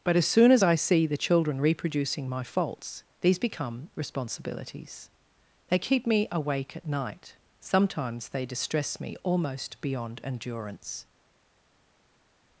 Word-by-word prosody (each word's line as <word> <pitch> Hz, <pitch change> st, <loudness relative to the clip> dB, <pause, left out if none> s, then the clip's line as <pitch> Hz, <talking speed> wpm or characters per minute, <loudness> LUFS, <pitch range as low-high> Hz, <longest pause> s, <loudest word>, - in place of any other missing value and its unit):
But 175 Hz, -1 st, +2 dB
as 175 Hz, -2 st, +5 dB
soon 235 Hz, +2 st, +9 dB
as 255 Hz, -5 st, +8 dB
I 170 Hz, -3 st, +6 dB
see 165 Hz, 0 st, +4 dB
the 150 Hz, -1 st, -1 dB
children 155 Hz, -4 st, +2 dB
reproducing 150 Hz, -3 st, 0 dB
my 130 Hz, 0 st, -4 dB
faults, 120 Hz, -, -4 dB, 0.2 s
these 180 Hz, 0 st, +4 dB
become 145 Hz, -, -4 dB
responsibilities. 135 Hz, -5 st, -7 dB, 0.6 s
They 180 Hz, -, +3 dB
keep 260 Hz, +7 st, +1 dB
me 215 Hz, -2 st, +3 dB
awake 145 Hz, -5 st, -3 dB
at 170 Hz, -, -13 dB
night; 140 Hz, -3 st, -5 dB, 0.2 s
sometimes 150 Hz, -12 st, 0 dB
they 130 Hz, -1 st, -4 dB
distress 135 Hz, +4 st, -2 dB
me -, -, -7 dB
almost 170 Hz, -8 st, -2 dB
beyond 120 Hz, -4 st, -5 dB
endurance. 115 Hz, -5 st, -7 dB
150 Hz, 130 wpm, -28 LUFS, 130-175 Hz, 0.6 s, soon